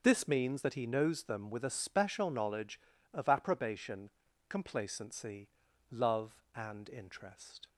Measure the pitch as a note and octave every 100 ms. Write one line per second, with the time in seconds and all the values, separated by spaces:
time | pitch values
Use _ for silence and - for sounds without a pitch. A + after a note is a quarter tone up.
0 | B3 B3 - C#3 B2+ C#3 C#3 C#3 A#2 C3+
1 | D3+ D#3 - G#2+ G#2 A#2 B2+ - - G3
2 | G3+ - F#3+ B2+ G#2+ G#2+ G2+ - _ _
3 | _ D#3+ C#3+ C#3+ - F3+ A#2 G#2 - G2
4 | G2+ _ _ _ _ G3 - B2+ G2+ -
5 | G#2 - A2+ G2+ G2+ _ _ _ _ A#2
6 | A#2+ A2 A2 - _ A#2+ A2 G#2 G#2 B2
7 | F#2+ - F#2+ G2+ - - -